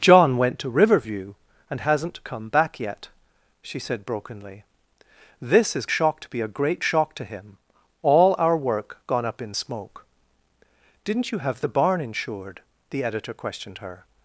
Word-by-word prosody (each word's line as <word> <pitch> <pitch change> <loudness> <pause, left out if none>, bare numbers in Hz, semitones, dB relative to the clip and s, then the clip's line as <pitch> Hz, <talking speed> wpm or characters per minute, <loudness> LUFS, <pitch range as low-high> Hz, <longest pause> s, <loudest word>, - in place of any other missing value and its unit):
"John 180 -8 +9
went 125 0 +1
to 135 - -5
Riverview 110 - +3 0.3
and - - -6
hasn't 150 +3 -1
come 110 0 -10
back 155 +4 +2
yet," 105 -4 -8 0.5
she - - -9
said 120 -5 -6
brokenly. 100 -1 -10 0.7
"This 205 - +4
is - - -3
shock 155 -1 +1
to - - -15
be 120 - -6
a 110 - -2
great 145 - -2
shock 155 -1 +1
to - - -8
him. 100 -1 -14 0.5
All 175 +6 +7
our 165 0 +3
work 125 -8 -4
gone 120 -2 0
up 115 +3 -6
in 105 -4 -9
smoke!" - - -7 1.0
"Didn't 235 +4 -2
you 215 - -3
have 130 -5 -4
the - - -1
barn 180 +5 +2
insured?" 105 -6 -7 0.3
the 135 -2 -4
editor 110 -2 -5
questioned 95 -2 -9
her. 90 -2 -14
125 Hz, 165 wpm, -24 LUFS, 105-155 Hz, 1.0 s, John